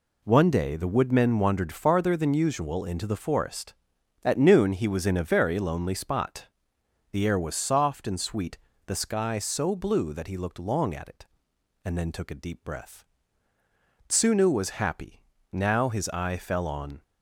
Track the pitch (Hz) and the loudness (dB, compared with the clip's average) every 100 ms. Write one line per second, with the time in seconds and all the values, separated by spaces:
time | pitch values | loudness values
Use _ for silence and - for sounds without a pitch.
0 | _ _ - 123 175 120 69 80 90 110 | _ _ 4 6 6 2 0 -2 0 2
1 | 127 127 120 113 98 98 87 - 151 175 | 4 4 4 4 2 2 -4 0 2 2
2 | 180 175 151 147 165 - 78 87 - 87 | 2 0 0 2 0 -2 -4 -4 -4 -4
3 | 104 107 - 135 - - - _ _ _ | -2 -4 0 -2 -2 -8 -14 _ _ _
4 | _ _ 123 120 151 190 98 95 107 95 | _ _ -2 6 8 8 6 0 0 0
5 | 95 90 82 202 90 92 90 82 90 95 | 0 0 0 0 2 0 -2 -2 -4 -4
6 | - 135 - - - _ _ _ _ _ | -4 -6 -6 -10 -20 _ _ _ _ _
7 | _ 101 104 98 80 - - 135 147 131 | _ -2 0 0 -2 -6 0 0 0 -2
8 | - 92 - 113 87 - _ _ - 95 | -8 -6 -4 -6 -6 -10 _ _ -8 -6
9 | - 107 113 110 - - 160 196 202 208 | -4 -4 -2 -4 -4 -2 -2 -2 0 0
10 | 82 76 80 92 90 - 87 147 131 71 | 0 -6 -8 -6 -6 -6 -4 -2 -2 -4
11 | - - - _ _ _ _ _ 95 87 | -12 -20 -20 _ _ _ _ _ -6 -4
12 | 82 82 85 71 85 - - 67 - - | -4 -6 -10 -10 -10 -10 -10 -12 -12 -20
13 | _ _ _ _ _ _ _ _ _ _ | _ _ _ _ _ _ _ _ _ _
14 | _ - 226 214 190 123 95 - 101 - | _ 2 4 4 4 4 -2 -2 -4 -4
15 | - - _ _ _ 92 101 110 131 107 | -14 -18 _ _ _ -2 2 2 0 -2
16 | 87 87 90 90 - 90 87 73 71 71 | -4 -4 -4 -6 -4 -2 -2 -6 -8 -12
17 | _ _ | _ _